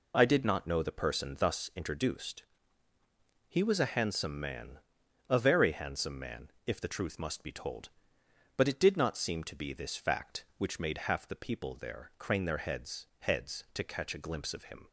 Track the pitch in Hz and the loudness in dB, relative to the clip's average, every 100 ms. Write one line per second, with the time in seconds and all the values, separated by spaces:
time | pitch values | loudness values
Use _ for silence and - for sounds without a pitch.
0 | _ - 123 143 120 95 - 85 80 - | _ 6 8 8 4 0 2 0 0 0
1 | 76 - 69 - 90 - - - 82 73 | 0 0 -6 2 2 2 -8 -8 -6 0
2 | 131 76 - - _ _ _ _ _ _ | -2 -2 -10 -12 _ _ _ _ _ _
3 | _ _ _ _ _ 170 214 190 135 - | _ _ _ _ _ 0 2 2 2 2
4 | 110 - 82 73 71 62 58 67 _ _ | 0 0 -4 -4 -6 -6 -12 -18 _ _
5 | _ _ - 127 123 170 104 73 71 69 | _ _ 0 4 6 6 4 2 -6 -6
6 | - 67 65 60 - _ - - 107 - | -6 -6 -10 -12 -16 _ -6 -4 -4 -4
7 | 85 - 80 - - - 69 58 - _ | -4 -4 -6 -6 -10 -8 -8 -8 -14 _
8 | _ _ _ _ _ - 135 131 190 190 | _ _ _ _ _ 2 2 8 6 8
9 | 123 - - 82 80 73 71 67 - - | 0 0 -4 -4 -6 -8 -8 -6 -6 -2
10 | - - - - - _ 95 - 80 78 | 0 0 -2 -12 -12 _ -4 -2 -4 -2
11 | - 87 - - - 117 67 62 62 - | 0 -2 -2 -10 -6 -4 -4 -6 -10 -10
12 | - _ - 101 90 76 - 65 - - | -14 _ -2 0 2 -2 -2 -6 -6 -14
13 | - _ - 71 - - - - - - | -14 _ 0 0 -2 -12 -10 -8 -6 -6
14 | - 76 78 80 - - - - - | -6 -8 -6 -6 -6 -10 -12 -18 -16